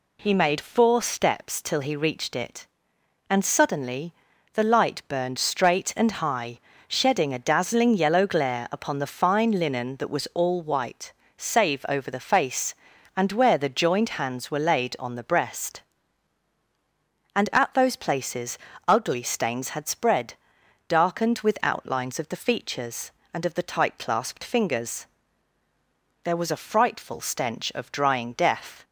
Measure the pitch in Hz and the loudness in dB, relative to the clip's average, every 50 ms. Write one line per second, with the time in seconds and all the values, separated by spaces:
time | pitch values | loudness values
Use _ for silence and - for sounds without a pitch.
0 | _ _ _ _ - 208 196 190 165 147 147 151 - - - - 233 233 240 240 | _ _ _ _ 0 2 4 4 4 2 2 -2 -6 -2 4 4 6 6 6 2
1 | - - - - - 160 110 - - - - - _ - 170 147 131 147 151 143 | 0 -2 -2 0 0 0 0 0 -6 -10 -10 -8 _ -4 -4 -2 -2 -4 -4 -2
2 | 151 160 - - - - - 127 117 - _ - - _ _ _ _ _ _ _ | -2 -2 -2 -4 -8 -6 -6 -6 -8 -8 _ -20 -20 _ _ _ _ _ _ _
3 | _ _ _ _ _ _ 196 196 190 - - - 302 294 180 151 131 123 123 135 | _ _ _ _ _ _ 0 0 2 2 4 4 4 4 2 -4 -4 -4 -6 -6
4 | 160 175 _ _ _ _ _ _ _ _ _ - 214 220 233 226 190 - - - | -8 -10 _ _ _ _ _ _ _ _ _ 0 2 4 4 4 4 2 0 -8
5 | _ _ 143 135 127 127 127 - - - - - 185 180 175 190 - - - - | _ _ -4 -4 -2 -4 -4 -2 -4 -4 0 4 4 4 4 2 -2 -4 0 0
6 | 226 - 196 - 165 151 131 123 117 120 120 - _ _ _ - _ _ - - | 0 0 0 -2 -4 -2 -2 -4 -6 -8 -12 -16 _ _ _ -20 _ _ -2 2
7 | - 254 262 202 160 139 131 123 - - 156 165 185 - 226 233 233 240 226 185 | 2 2 4 4 0 0 -2 -2 0 2 2 2 2 2 2 4 4 4 4 4
8 | 160 151 165 180 196 190 - 165 143 127 123 120 120 - - - - - 143 143 | 4 4 4 4 4 4 2 0 0 0 -2 -4 -6 -8 -10 -8 -6 -6 -4 -4
9 | 143 - - - 180 180 196 214 226 233 214 180 170 147 131 123 120 127 135 131 | -4 -6 0 2 2 4 4 4 2 2 2 2 0 0 -2 -2 -4 -6 -6 -6
10 | 135 - - 139 - - _ 175 175 175 180 180 160 151 147 135 123 117 - _ | -6 -4 -4 -6 -6 -4 _ 0 2 2 0 -2 -2 -2 -2 -2 -2 -4 -8 _
11 | - - _ _ _ _ _ _ - - - 240 214 165 139 127 - - 139 139 | -20 -20 _ _ _ _ _ _ -10 0 2 2 4 4 0 -2 -2 -2 -2 -2
12 | 131 - 120 127 - - 208 190 147 127 - - - - - _ _ - _ - | -2 -6 -10 -10 -2 2 2 2 2 0 -4 -6 -6 -6 -8 _ _ -20 _ -20
13 | _ - _ 190 190 190 196 220 254 240 185 139 143 139 127 - 170 165 180 202 | _ -8 _ 0 0 0 2 4 4 4 4 2 0 -2 -2 0 2 2 2 2
14 | 226 220 - - 147 131 127 123 - - 151 143 151 170 165 131 123 123 - - | 0 -2 -2 -4 -4 -4 -4 -8 -6 -4 -4 -2 0 2 2 0 0 -4 -6 -8
15 | - 123 120 120 117 - 175 170 131 117 - - - - - - _ _ _ _ | -8 -8 -8 -8 -4 0 2 2 2 0 -6 -10 -10 -10 -12 -14 _ _ _ _
16 | _ _ _ _ _ _ _ _ _ _ _ _ _ _ _ _ _ _ _ _ | _ _ _ _ _ _ _ _ _ _ _ _ _ _ _ _ _ _ _ _
17 | _ _ _ _ _ _ _ 202 202 208 - 247 277 - _ 269 262 262 247 _ | _ _ _ _ _ _ _ 0 0 2 2 2 0 2 _ 2 2 2 0 _
18 | - - 143 135 127 - - 127 120 120 - - - - - - _ - 185 233 | -2 -2 -2 -2 -2 -6 -6 -6 -6 -8 -10 -12 -16 -20 -20 -6 _ 4 4 4
19 | 214 - 135 123 120 - - - - 113 120 123 127 - - 151 147 - - _ | 4 0 -4 -2 -2 -6 -2 -2 -2 -2 -2 -4 -6 -6 -8 -8 -6 -6 -8 _
20 | - 233 202 135 117 - - _ _ _ _ _ _ _ _ _ _ _ 165 160 | 2 2 2 2 0 -6 -14 _ _ _ _ _ _ _ _ _ _ _ 4 4
21 | 170 185 - - 220 226 233 - - 214 214 - - 147 - - _ - 131 131 | 4 2 2 0 0 0 0 2 0 0 0 2 -2 -2 -2 -4 _ -4 -4 -4
22 | 127 131 - - 151 _ 175 - - - 240 - - - - - 123 120 - - | -4 -6 -6 -8 -8 _ -10 -4 0 0 0 0 -4 -8 -8 -8 -8 -8 -8 -12
23 | - - _ _ _ _ - 170 165 175 - - - - - 170 151 - - - | -12 -14 _ _ _ _ -8 -4 -4 -2 -4 -4 -6 -4 0 0 0 0 0 -8
24 | - - 117 113 131 - - - - - - 240 220 165 131 117 117 113 - - | -4 -2 -2 -2 -2 -6 -12 -12 -8 -2 0 0 0 2 0 -2 -4 -6 -10 -12
25 | - _ _ _ _ _ _ _ _ _ _ _ _ _ _ _ _ _ _ _ | -12 _ _ _ _ _ _ _ _ _ _ _ _ _ _ _ _ _ _ _
26 | _ _ _ _ _ 175 175 170 175 160 156 - - - - 214 240 220 - - | _ _ _ _ _ -4 -2 -2 -2 -4 -4 -6 -6 0 2 4 4 4 0 -8
27 | - - - - - - - - 139 117 113 - - - - 131 123 - - 143 | -14 -12 -12 -8 -8 -8 -4 -4 -4 -4 -4 -6 -8 -8 -8 -8 -10 -8 -4 0
28 | 143 139 135 123 117 120 120 - 175 - 113 - - - - - - _ | 2 2 2 0 -2 -8 -2 0 2 2 2 0 -6 -18 -20 -20 -20 _